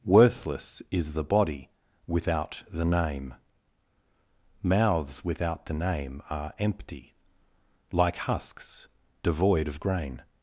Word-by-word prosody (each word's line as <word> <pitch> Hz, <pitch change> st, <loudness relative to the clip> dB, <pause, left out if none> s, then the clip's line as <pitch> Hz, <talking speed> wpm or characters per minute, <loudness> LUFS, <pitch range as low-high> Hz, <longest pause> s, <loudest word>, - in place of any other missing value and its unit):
Worthless 110 Hz, +6 st, +6 dB
is 80 Hz, -4 st, -1 dB
the 80 Hz, 0 st, -1 dB
body 75 Hz, -6 st, +2 dB, 0.4 s
without 85 Hz, -2 st, -1 dB
the 85 Hz, +1 st, -2 dB
Name: 75 Hz, -6 st, 0 dB, 1.3 s
Mouths 90 Hz, -8 st, +2 dB
without 85 Hz, -1 st, -2 dB
the -, -, -5 dB
Name 75 Hz, -5 st, -3 dB
are 75 Hz, 0 st, -5 dB
empty 105 Hz, -1 st, -4 dB, 0.8 s
Like 90 Hz, 0 st, +3 dB
husks -, -, -4 dB, 0.4 s
devoid 85 Hz, -1 st, +3 dB
of 75 Hz, 0 st, -7 dB
grain. 80 Hz, -10 st, -2 dB
85 Hz, 105 wpm, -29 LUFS, 75-90 Hz, 1.3 s, Worthless